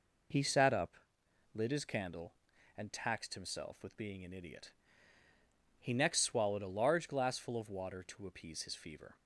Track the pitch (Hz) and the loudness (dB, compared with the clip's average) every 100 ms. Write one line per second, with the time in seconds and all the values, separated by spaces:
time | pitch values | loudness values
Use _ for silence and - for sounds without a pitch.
0 | _ _ _ 139 143 143 135 113 87 - | _ _ _ 0 4 8 8 6 0 -4
1 | _ _ _ _ _ 107 113 147 - 110 | _ _ _ _ _ -2 0 0 0 -2
2 | 92 85 85 _ _ _ - - 107 - | -2 -6 -10 _ _ _ -18 -10 -8 -4
3 | 120 110 - 104 90 - - - - - | -2 -2 -4 -10 -8 -6 -8 -10 -12 -6
4 | 107 98 90 92 85 58 - _ _ - | -6 -6 -8 -10 -10 -12 -16 _ _ -20
5 | - - - _ _ _ _ _ - 123 | -20 -20 -20 _ _ _ _ _ -2 2
6 | 160 - - 120 104 101 98 95 123 170 | 4 4 2 4 4 2 -2 4 4 4
7 | - 139 127 131 - 117 107 98 92 92 | 0 0 0 0 -4 -4 -4 -4 -4 -6
8 | 90 - 98 - 82 78 - - 85 76 | -10 -10 -10 -10 -10 -8 -8 -8 -8 -12
9 | - - | -14 -18